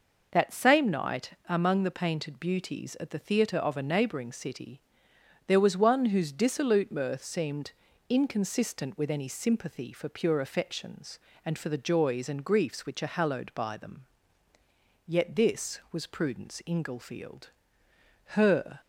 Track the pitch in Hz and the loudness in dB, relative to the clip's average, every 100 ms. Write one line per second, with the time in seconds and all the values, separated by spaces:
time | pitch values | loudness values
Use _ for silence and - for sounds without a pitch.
0 | _ _ _ 175 - - 247 302 254 143 | _ _ _ 2 2 2 6 6 4 0
1 | - 127 - - - 175 175 190 185 - | -2 -6 -8 -18 -4 0 2 2 0 -2
2 | 170 160 151 131 170 185 - - 135 - | -2 -2 -6 -8 -2 -2 -4 -8 -8 -10
3 | 156 151 - 208 214 175 147 143 139 180 | -10 -10 -2 2 2 2 -2 -2 0 0
4 | 233 147 120 - 143 127 117 135 _ _ | 0 -2 -8 -8 -10 -10 -14 -16 _ _
5 | _ _ _ _ - 190 202 180 220 262 | _ _ _ _ 2 6 6 6 4 6
6 | 247 196 156 139 254 - 269 208 190 147 | 4 2 0 0 0 2 2 2 2 -4
7 | 131 131 - - 156 143 - _ _ _ | -4 -4 -6 -4 -4 -4 -8 _ _ _
8 | _ 254 285 208 190 - 226 - 135 - | _ 2 2 2 0 0 -2 -4 -8 -4
9 | 147 147 131 - 233 226 160 - 120 - | -2 -2 -4 -2 2 2 -2 -10 -12 -8
10 | 147 - 175 151 135 - - - - - | -10 -2 2 2 0 -4 -4 -8 -12 -16
11 | - - _ _ 165 156 165 147 - 170 | -18 -20 _ _ -6 -4 -2 -4 2 4
12 | 147 123 127 143 139 214 147 - - - | 4 0 -4 -6 2 2 2 -4 -10 -6
13 | 151 - 160 127 - - 110 107 104 - | -4 0 0 -2 -6 -6 -6 -6 -12 -16
14 | 131 _ _ _ _ _ _ _ _ _ | -20 _ _ _ _ _ _ _ _ _
15 | - 170 - 147 220 - - - - 170 | 0 0 2 4 2 2 -8 -10 -8 -8
16 | - - 156 98 101 - - 170 143 123 | -8 -4 -4 -4 -12 -14 -4 -4 -4 -8
17 | - 117 - - - _ _ _ _ _ | -10 -12 -12 -16 -20 _ _ _ _ _
18 | _ _ _ - 214 156 - - | _ _ _ 4 6 6 2 -16